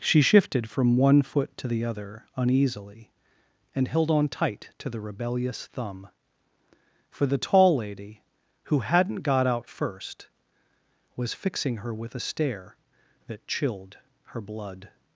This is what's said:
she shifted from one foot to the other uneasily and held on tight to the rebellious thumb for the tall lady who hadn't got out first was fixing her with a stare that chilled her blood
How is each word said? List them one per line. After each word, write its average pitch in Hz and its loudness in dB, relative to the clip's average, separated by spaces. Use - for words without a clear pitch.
she - 4
shifted 131 4
from 120 2
one 139 8
foot - -2
to - -8
the 117 -2
other 107 -8
uneasily 123 0
and 131 0
held 151 0
on 151 2
tight - -4
to - -6
the 113 -6
rebellious 120 -6
thumb 95 -10
for - -2
the 131 0
tall 185 4
lady 104 -10
who 147 2
hadn't 175 0
got 135 2
out 120 -2
first - -8
was 123 -4
fixing 135 -4
her 110 -8
with 113 -10
a 120 -6
stare 104 -4
that 110 -10
chilled 98 -4
her - -10
blood 101 -10